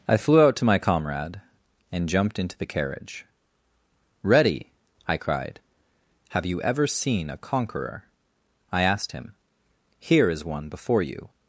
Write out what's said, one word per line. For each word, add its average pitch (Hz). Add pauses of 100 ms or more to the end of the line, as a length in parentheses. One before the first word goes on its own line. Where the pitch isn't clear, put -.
I 110
flew 156
out 143
to 127
my 104
comrade 80 (500)
and 87
jumped 98
into 90
the 82
carriage. - (1000)
"Ready," 107 (340)
I 82
cried. - (720)
"Have 90
you 90
ever 139
seen 95
a 69
conqueror?" 71 (680)
I 90
asked 98
him. - (680)
"Here 139
is 78
one 76
before 113
you." - (180)